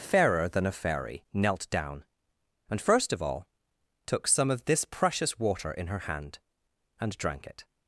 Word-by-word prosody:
Fairer 85 +1 +4
than 95 +2 0
a 95 - +1
Fairy - - -4
knelt 100 -3 0
down, 75 -4 -4 0.7
and 105 -1 -3
first 235 +5 +4
of - - -3
all - - -4 0.6
took - - -2
some 135 -2 +6
of 125 -1 -3
this 155 +1 +4
precious 165 -7 0
water 100 -8 -1
in 90 +2 -7
her 100 -1 -6
hand, 75 -3 -7 0.6
and 110 -4 -4
drank 75 -6 -4
it. - - -16
100 Hz, 170 wpm, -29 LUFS, 85-130 Hz, 0.7 s, some